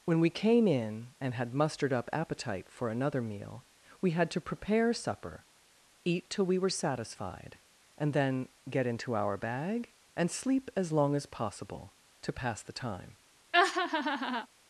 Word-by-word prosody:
When 165 Hz, -2 st, +4 dB
we 165 Hz, 0 st, +6 dB
came 225 Hz, +5 st, +6 dB
in, 120 Hz, -, 0 dB
and 130 Hz, -2 st, -2 dB
had 120 Hz, -1 st, -3 dB
mustered 150 Hz, -1 st, +2 dB
up 120 Hz, -2 st, 0 dB
appetite 150 Hz, -, -4 dB
for 120 Hz, -, -4 dB
another 135 Hz, +4 st, 0 dB
meal, 110 Hz, +2 st, -9 dB, 0.4 s
we 185 Hz, -2 st, +4 dB
had 170 Hz, -1 st, +2 dB
to 180 Hz, +1 st, -1 dB
prepare 225 Hz, +7 st, +2 dB
supper, 235 Hz, 0 st, -6 dB, 0.6 s
eat 175 Hz, 0 st, 0 dB
till 200 Hz, -, +2 dB
we 185 Hz, 0 st, +3 dB
were 190 Hz, 0 st, +2 dB
satisfied, 120 Hz, -, -4 dB, 0.4 s
and 150 Hz, -1 st, 0 dB
then 135 Hz, -3 st, +2 dB, 0.2 s
get 130 Hz, -2 st, +1 dB
into 120 Hz, 0 st, -2 dB
our 105 Hz, -1 st, 0 dB
bag 155 Hz, -, -3 dB, 0.2 s
and 170 Hz, 0 st, +2 dB
sleep 265 Hz, 0 st, 0 dB
as 180 Hz, -5 st, 0 dB
long 145 Hz, -1 st, +5 dB
as 145 Hz, 0 st, -1 dB
possible -, -, -8 dB, 0.3 s
to -, -, -3 dB
pass -, -, -4 dB
the -, -, -14 dB
time. -, -, -8 dB
145 Hz, 155 wpm, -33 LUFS, 125-180 Hz, 0.6 s, we